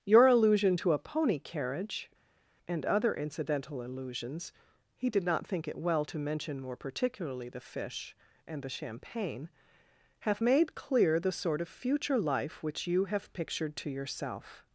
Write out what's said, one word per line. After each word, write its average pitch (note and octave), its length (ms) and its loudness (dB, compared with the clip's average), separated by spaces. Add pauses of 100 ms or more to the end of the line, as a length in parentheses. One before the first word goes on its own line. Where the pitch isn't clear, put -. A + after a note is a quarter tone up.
Your A3 220 10
allusion G#3+ 520 6
to E3+ 160 2
a D3 60 2
pony C#4 400 0
carriage, D3 680 -6 (580)
and E3+ 180 -2
other G#3 300 2
incidental D3 680 -4
allusions," B2+ 720 -8 (460)
he B3+ 120 -2
did G3 140 2
not E3+ 240 0
think E3 220 -4
it - 100 -6
well D#3+ 280 2
to D#3 120 -6
mention D3 420 -4
more B2+ 140 -8
particularly C3+ 720 -4
the B2+ 120 -10
fish - 560 -10 (280)
and D3 160 -8
the C3+ 80 -8
champagne, C3+ 840 -8 (680)
"have G#3 220 0
made C4+ 340 4
clear E3+ 460 2
the F#3 120 0
sort D#3 280 -2
of E3+ 80 -4
future C4+ 500 -2
life D3 440 -2
which - 240 -4
you F3+ 180 2
have G3 300 -4
pictured D#3 420 -4
to - 140 -4
yourself. C3+ 840 -8